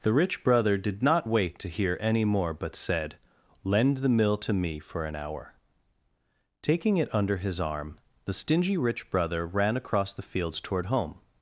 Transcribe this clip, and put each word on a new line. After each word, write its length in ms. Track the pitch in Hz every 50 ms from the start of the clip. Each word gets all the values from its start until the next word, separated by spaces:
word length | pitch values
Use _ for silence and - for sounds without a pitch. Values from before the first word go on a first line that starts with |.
| -
The 100 | 110 110
Rich 300 | 139 180 185 - - _
Brother 340 | 131 123 120 107 107 101
did 260 | 98 95 110 98 104 127
not 240 | 143 160 170 -
wait 340 | 113 113 110 95 85 - -
to 80 | -
hear 300 | 92 - - 98 90 87 -
any 240 | 107 110 110 113 110
more 300 | 104 104 101 90 82 80
but 220 | 78 85 80 -
said, 420 | - - - 90 82 78 78 - _ _ _ _ _ _ _ _ _ _
"Lend 320 | 95 98 107 123 139 143
the 100 | 131 131
Mill 300 | 131 120 113 107 104 104
to 160 | 104 - - 104
me 260 | 95 90 82 78 76
for 240 | - - - 85 80
an 140 | 78 76
hour." 380 | 76 73 76 78 67 - - _ _ _ _ _ _ _ _ _ _ _ _ _ _ _ _ _ _ _ _ _ _
Taking 360 | - - 160 175 - 220 202
it 160 | 175 147 - -
under 240 | 107 101 95 101
his 220 | 90 90 98 87 85
arm, 400 | 85 78 76 76 76 76 78 - _ _ _ _ _
the 100 | - 95
stingy 440 | - - - 156 170 180 185 202
Rich 340 | 175 127 120 113 - - _
Brother 340 | - 92 85 82 85 82 85
ran 300 | 85 92 101 101 104 117
across 380 | 131 - - - 101 98 - -
the 100 | - -
fields 380 | - - 92 85 82 80 -
toward 260 | - - 98 92 90
home. 340 | 95 127 123 90 76 - - _ _ _ _